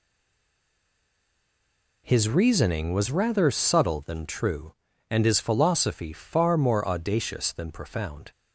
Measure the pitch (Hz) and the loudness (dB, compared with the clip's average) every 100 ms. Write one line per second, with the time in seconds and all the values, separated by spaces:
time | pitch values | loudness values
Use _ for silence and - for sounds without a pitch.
0 | _ _ _ _ _ _ _ _ _ _ | _ _ _ _ _ _ _ _ _ _
1 | _ _ _ _ _ _ _ _ _ _ | _ _ _ _ _ _ _ _ _ _
2 | - 123 107 139 240 214 101 78 82 92 | 0 2 4 4 4 4 2 0 0 0
3 | 107 156 226 214 156 - - 165 104 76 | 0 0 0 2 2 2 2 2 2 -2
4 | - 80 78 - 107 76 78 _ _ _ | -4 -8 -8 -4 -4 -4 -10 _ _ _
5 | _ 110 110 107 - 110 165 180 - - | _ 2 2 2 0 2 2 2 -2 -4
6 | 80 - - 160 170 165 131 107 98 87 | -10 -10 -4 0 2 2 2 2 0 -2
7 | 82 110 - - - - 82 - 82 - | 0 -2 -2 -6 -8 -6 -10 -10 -10 -6
8 | 95 73 - _ _ | -6 -8 -16 _ _